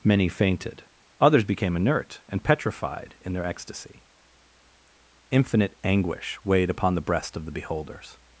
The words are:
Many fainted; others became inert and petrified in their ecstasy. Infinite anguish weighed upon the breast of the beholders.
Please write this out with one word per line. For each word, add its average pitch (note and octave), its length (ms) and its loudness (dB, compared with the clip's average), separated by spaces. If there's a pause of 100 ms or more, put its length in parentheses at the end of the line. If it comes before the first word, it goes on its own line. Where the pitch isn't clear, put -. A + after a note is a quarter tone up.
Many G2+ 260 4
fainted; - 540 -2 (360)
others C#3+ 240 6
became G2 320 -2
inert G#2+ 520 -2
and - 160 -6
petrified - 760 -2
in F#2+ 120 -8
their F2+ 120 -4
ecstasy. - 580 -10 (1300)
Infinite A#2+ 540 2
anguish F#2+ 600 -2
weighed F#2+ 260 2
upon F2+ 260 0
the E2+ 60 0
breast E2 360 -4
of D#2+ 80 -10
the D#2+ 60 -10
beholders. - 680 -10 (240)